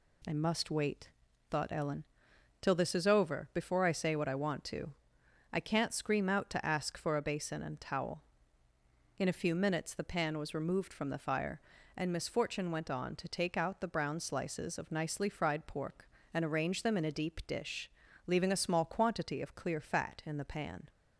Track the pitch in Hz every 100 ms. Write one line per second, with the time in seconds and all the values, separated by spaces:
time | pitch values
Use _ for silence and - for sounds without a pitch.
0 | _ _ - 151 165 165 - 156 143 -
1 | - _ _ _ _ 151 - 156 143 147
2 | - _ _ - _ _ - 175 170 180
3 | 185 208 175 139 151 175 - 185 185 151
4 | 160 151 147 135 151 139 - - 156 -
5 | _ _ _ - _ 170 - 220 233 -
6 | - 214 190 196 - - - 156 - -
7 | 165 151 147 151 - 151 156 151 - 135
8 | 127 151 _ _ _ _ _ _ _ _
9 | _ - 185 175 175 165 202 170 - -
10 | 156 180 160 156 151 156 160 190 185 -
11 | 143 139 - 135 139 151 - - - -
12 | 180 170 - 233 233 - 180 160 160 131
13 | 127 - 170 - 180 196 170 196 175 160
14 | 147 160 - 135 135 - 165 - - 156
15 | 160 - 202 - 160 151 - 147 120 -
16 | - - _ 165 160 156 160 190 233 208
17 | 156 147 156 - - - - - - -
18 | - - - 180 190 190 - 170 160 -
19 | 226 214 - 139 143 - 180 156 - 165
20 | - - 160 147 135 156 143 90 - _
21 | _